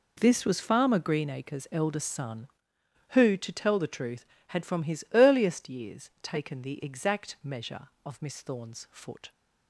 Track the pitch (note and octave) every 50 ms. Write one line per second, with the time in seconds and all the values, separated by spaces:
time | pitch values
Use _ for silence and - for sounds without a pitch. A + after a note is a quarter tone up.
0 | _ _ _ - - A#3+ B3 - - A3+ F3+ - - - A3+ A#3+ C4+ C4 A#3+ F3+
1 | D3 - D#3 D3+ D3+ C#3+ C3+ C3 C3+ - D#3+ D#3+ - - G#3 E3 D#3 D#3 D3 D3+
2 | - - - - C3+ A2+ A2+ A2+ B2+ - _ _ _ _ _ _ _ _ _ _
3 | _ _ - C4 B3 A3 G3 F#3 - - F3+ - - G#3+ G#3 G3+ D#3+ - - -
4 | C3+ A#2+ A#2+ A#2+ - _ _ _ _ - - F3+ E3 - F#3+ E3+ D#3 D#3 D#3+ D3+
5 | - _ - A3+ B3+ C#4 C#4 B3+ A3 F3+ - - - - B2+ B2+ A2+ G2+ - C3
6 | - - _ _ - - - D3+ C#3+ - D3+ C3 B2 C3+ C#3 - - C#3+ C3 C3
7 | - G3+ G#3 G3+ - - - _ - C#3 C#3 A#2+ A2+ - - - - - _ _
8 | _ D3+ C3 - D3+ C#3+ - - - - C3+ B2 A#2 A2+ A2+ - - _ _ -
9 | - - - - - - _ _ _ _ _ _ _